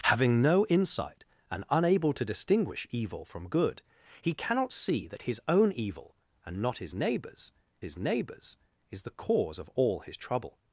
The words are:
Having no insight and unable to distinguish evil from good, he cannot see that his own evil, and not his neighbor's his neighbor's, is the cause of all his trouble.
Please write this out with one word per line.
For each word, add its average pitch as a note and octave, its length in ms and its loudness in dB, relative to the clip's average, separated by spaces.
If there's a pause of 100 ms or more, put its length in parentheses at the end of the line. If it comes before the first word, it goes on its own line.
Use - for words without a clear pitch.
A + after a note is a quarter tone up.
Having A#2+ 380 4
no F3+ 260 6
insight E3+ 560 0 (260)
and F2+ 200 -6
unable E3 440 4
to - 120 -2
distinguish D3 680 0
evil G2+ 340 -4
from F2 220 -10
good, D3 340 0 (400)
he E3+ 120 0
cannot B3+ 380 -2
see B2+ 360 -2
that - 160 -12
his A#2+ 240 -4
own G3 240 6
evil, G#2 440 -6 (300)
and F2+ 160 -6
not A#2+ 160 -2
his E2+ 180 -8
neighbor's F#3 580 -4 (280)
his D#2+ 180 -10
neighbor's, D3+ 580 -6 (360)
is F#2+ 100 -10
the - 100 -12
cause G#2 460 -2
of F2 180 -10
all G#2+ 240 2
his - 180 -14
trouble. - 400 -6 (160)